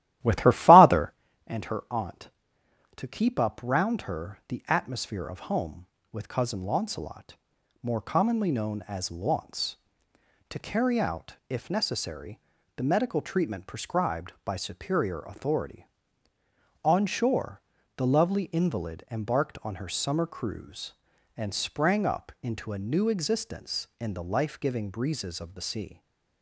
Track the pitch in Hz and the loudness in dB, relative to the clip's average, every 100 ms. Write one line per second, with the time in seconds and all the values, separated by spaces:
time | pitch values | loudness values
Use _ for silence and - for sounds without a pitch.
0 | _ _ 120 101 127 - - 175 170 82 | _ _ 0 6 4 6 12 12 12 8
1 | 82 _ _ _ - 113 - 110 - 117 | 0 _ _ _ -8 -8 -4 -8 -4 -4
2 | 92 - - _ _ _ _ _ _ - | -4 -10 -20 _ _ _ _ _ _ -14
3 | 135 - 233 233 110 - 123 139 208 240 | -12 -2 0 2 -2 -2 0 0 0 -4
4 | - 82 87 104 - 117 - 165 - 123 | -4 -6 -6 -12 -10 -10 0 0 0 -8
5 | - 101 73 95 - 190 85 80 90 _ | -6 -6 -6 -8 -4 -2 -2 -8 -20 _
6 | _ 107 - - 123 101 92 147 214 - | _ -12 -4 -2 -2 -2 -2 -2 -2 -6
7 | 76 - - - _ _ _ _ 120 113 | -8 -12 -20 -20 _ _ _ _ -4 -4
8 | - 160 220 233 196 123 107 107 - 98 | 0 0 2 0 0 -2 -2 -6 -6 -6
9 | 87 85 107 160 - - - - _ _ | -6 -6 -4 -4 -6 -8 -8 -8 _ _
10 | _ _ _ _ _ - - 214 254 240 | _ _ _ _ _ -12 -4 0 0 0
11 | 120 85 - - _ 127 - 190 - 117 | 0 -4 -10 -20 _ -8 -2 -4 -2 -4
12 | - 76 78 120 _ _ _ - 131 196 | -6 -8 -12 -16 _ _ _ -4 0 2
13 | 247 151 - 190 135 95 - 117 - 175 | 2 -2 -2 -2 0 -4 -8 -12 -4 -2
14 | 165 82 90 - - 95 - - - 185 | -2 -4 -8 -10 -6 -6 -8 -10 -2 0
15 | 107 82 - - 135 151 71 - - _ | 0 -4 -8 -8 -2 -2 -4 -12 -20 _
16 | _ _ _ _ _ _ _ _ 151 180 | _ _ _ _ _ _ _ _ 2 2
17 | 202 - 240 226 - 101 _ _ _ - | 2 0 0 0 -4 -12 _ _ _ -2
18 | 127 143 175 196 185 160 180 113 82 82 | 4 4 4 2 -2 0 0 0 -6 -10
19 | - 113 104 123 151 - - 95 92 - | -8 -8 0 0 0 -6 -8 -8 -6 -4
20 | - 151 165 - 110 82 71 - - _ | -2 -2 -4 -4 -6 -6 -12 -14 -14 _
21 | _ _ _ - 107 - - - 156 208 | _ _ _ -8 -6 -4 -4 0 2 2
22 | 180 - - - 123 110 - 101 101 160 | 0 -2 -8 -10 -6 -6 -6 -6 -2 0
23 | 220 202 147 147 - - - - - _ | 0 -2 -2 -2 -4 -10 -6 -8 -8 _
24 | 113 90 87 110 151 - 139 123 104 107 | -6 -6 -2 -2 -2 -2 -4 -2 -6 -4
25 | 135 151 95 82 87 98 - 113 95 - | -4 -4 -6 -8 -10 -8 -8 -6 -8 -14
26 | _ _ _ _ | _ _ _ _